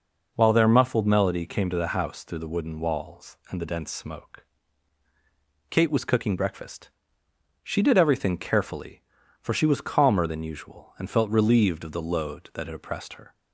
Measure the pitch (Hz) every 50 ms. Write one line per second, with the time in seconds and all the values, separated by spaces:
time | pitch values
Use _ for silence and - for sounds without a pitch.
0 | _ _ _ _ _ _ _ - 113 110 107 113 113 110 113 123 127 - - 113
1 | 104 107 104 104 101 92 87 87 85 82 - 104 98 90 90 87 85 82 - 95
2 | 85 76 - - - - 85 80 82 78 82 85 78 80 80 78 80 82 78 73
3 | 73 - - - - - - _ _ - - 87 82 78 85 85 80 - - -
4 | - 80 80 73 - _ - - _ _ _ _ _ _ _ _ _ _ _ _
5 | _ _ _ _ _ _ _ _ _ _ _ _ _ _ - 160 170 160 156 135
6 | - - - - - 117 95 90 95 101 - - - - - - - _ _ _
7 | _ _ _ _ _ _ _ _ _ _ _ _ _ - - 202 202 294 240 190
8 | 165 151 131 - - 98 90 82 - - - 107 - - - 78 76 76 - _
9 | _ _ _ _ _ _ _ _ _ - - - 156 156 143 - - - - -
10 | 143 131 107 92 85 80 82 80 80 80 78 - - - - - - _ _ -
11 | 98 - - 117 110 101 107 110 107 110 120 117 107 95 85 78 - 80 80 87
12 | 80 82 85 82 78 73 73 76 _ - _ - 80 82 80 78 - - 80 76
13 | - - - - - - _ _ _ _